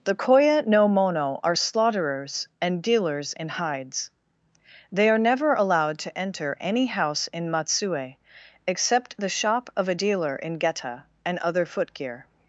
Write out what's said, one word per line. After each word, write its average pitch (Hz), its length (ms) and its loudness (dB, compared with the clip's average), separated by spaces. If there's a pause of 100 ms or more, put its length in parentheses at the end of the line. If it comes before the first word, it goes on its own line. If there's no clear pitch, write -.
"The 196 120 0
koya 294 500 6
no 214 220 6
mono 175 560 2
are 170 120 2
slaughterers 165 920 -2 (100)
and 180 240 -2
dealers 160 520 0
in 160 160 -8
hides. 139 600 -6 (800)
They 208 200 2
are 220 80 4
never 254 340 2
allowed 170 460 2
to - 200 -10
enter 175 400 -6
any 233 280 0
house 165 400 -2
in 170 240 -6
Matsue 160 640 -4 (520)
except 240 560 -2
the 196 100 -2
shop 226 460 -2
of 185 120 0
a 180 80 0
dealer 180 420 -2
in 160 240 -8
geta 135 460 -4 (200)
and 180 140 -4
other 170 260 0
footgear. 131 600 -8 (220)